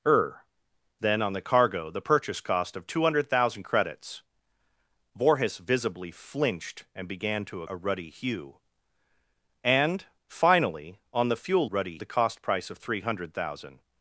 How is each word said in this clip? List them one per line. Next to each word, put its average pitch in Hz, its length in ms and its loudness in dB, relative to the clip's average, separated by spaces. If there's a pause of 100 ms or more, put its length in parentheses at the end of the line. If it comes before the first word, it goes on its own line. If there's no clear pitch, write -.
"Er. 110 380 2 (520)
Then 107 260 2
on 101 120 0
the 95 80 -4
cargo, 95 480 2
the 92 100 -6
purchase 139 420 0
cost 90 360 -2
of 92 100 -10
two 160 160 -2
hundred 151 260 2
thousand 120 360 0
credits." - 580 -2 (960)
Voorhis 131 400 2
visibly 95 540 -2
flinched - 720 -4 (100)
and 95 140 -10
began 104 380 -4
to 90 200 -10
a 95 100 -8
ruddy 90 320 -4
hue. 85 480 -8 (1040)
"And, 143 440 2 (200)
finally, 98 720 2 (140)
on 120 160 2
the 117 80 2
fuel 180 320 0
ruddy, 92 340 -4
the 101 80 -10
cost - 340 0
price 95 300 -2
of 95 80 -12
three 107 240 -6
hundred 90 320 -6
thousand. 73 460 -8 (200)